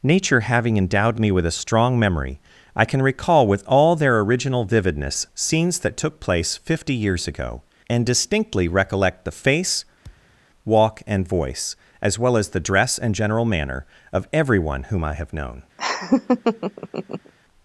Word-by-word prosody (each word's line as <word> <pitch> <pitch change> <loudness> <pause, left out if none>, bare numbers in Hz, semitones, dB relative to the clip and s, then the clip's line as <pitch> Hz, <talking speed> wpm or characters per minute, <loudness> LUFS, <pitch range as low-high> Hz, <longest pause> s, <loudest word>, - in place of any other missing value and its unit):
Nature 155 -1 +4
having 120 -1 +1
endowed 105 +4 +1
me 105 -2 +2
with 90 -2 +1
a 85 - -1
strong 115 +8 +1
memory, 75 - -1 0.4
I 110 - +4
can 135 +4 -1
recall 135 +2 +4
with 100 -1 0
all 150 +6 +6
their 135 -8 +3
original 125 +3 0
vividness 90 -10 -1
scenes 170 +2 +1
that - - -3
took 155 -1 -4
place 85 -3 -1
fifty 155 -4 -3
years 100 -6 -2
ago, - - -9 0.3
and 120 +1 +1
distinctly 125 - +1
recollect 95 0 0
the - - -6
face, 155 +7 +1 0.8
walk, 110 0 +3
and 100 -4 -2
voice, 85 -9 -3 0.3
as 100 +1 0
well 125 -1 +2
as 105 -3 0
the 95 - -4
dress 95 +9 +2
and 115 -4 -2
general 110 +3 0
manner, 70 - -3 0.3
of 95 0 -3
everyone 95 - +1
whom 95 -2 -4
I 75 -1 -4
have 80 -1 -11
known. 65 -4 -10
110 Hz, 155 wpm, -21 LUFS, 90-125 Hz, 0.8 s, all